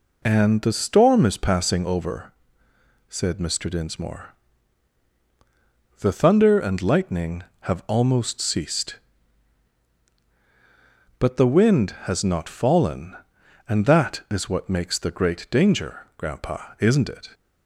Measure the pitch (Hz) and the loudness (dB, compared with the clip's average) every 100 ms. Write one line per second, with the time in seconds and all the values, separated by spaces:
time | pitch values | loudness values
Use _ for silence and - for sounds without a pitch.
0 | _ _ 113 107 104 110 117 - - 202 | _ _ 0 4 4 2 0 -2 2 6
1 | 247 254 117 - 107 90 - 90 87 90 | 6 6 2 2 0 0 0 -2 -2 -4
2 | 85 58 - _ _ _ _ _ _ _ | -4 -10 -14 _ _ _ _ _ _ _
3 | _ - 95 90 82 - 85 85 78 - | _ -6 -4 -4 -4 -4 -4 -6 -6 -8
4 | 85 - - _ _ _ _ _ _ _ | -12 -12 -18 _ _ _ _ _ _ _
5 | _ _ _ _ _ _ _ _ _ _ | _ _ _ _ _ _ _ _ _ _
6 | 104 - 156 214 214 208 98 95 90 165 | -4 2 2 4 4 2 -2 -2 0 0
7 | - 87 82 85 - _ - 92 - 110 | -2 -6 -6 -8 -14 _ -6 -6 -2 0
8 | 127 127 113 - - - 76 - - - | 0 0 -2 -6 -6 -6 -6 -8 -10 -14
9 | _ _ _ _ _ _ _ _ _ _ | _ _ _ _ _ _ _ _ _ _
10 | _ _ _ _ _ _ _ _ _ _ | _ _ _ _ _ _ _ _ _ _
11 | _ _ 127 - 127 147 226 170 95 - | _ _ -2 2 4 6 4 4 2 -4
12 | - 90 98 85 - - 120 175 104 65 | -6 -2 -2 -2 -6 -4 0 2 0 -4
13 | 87 - _ _ _ _ - 107 104 160 | -14 -20 _ _ _ _ -4 0 4 4
14 | 123 - _ 101 - 92 - 90 87 - | 2 -8 _ -8 -4 -6 -2 -4 -4 -6
15 | 85 - 90 85 - 123 202 123 73 - | -6 -2 -2 -2 -2 2 2 2 -4 -14
16 | - - 80 65 - 78 - - 107 139 | -20 -10 -10 -8 -10 -10 -12 -2 2 2
17 | 101 - - _ _ _ | -2 -6 -20 _ _ _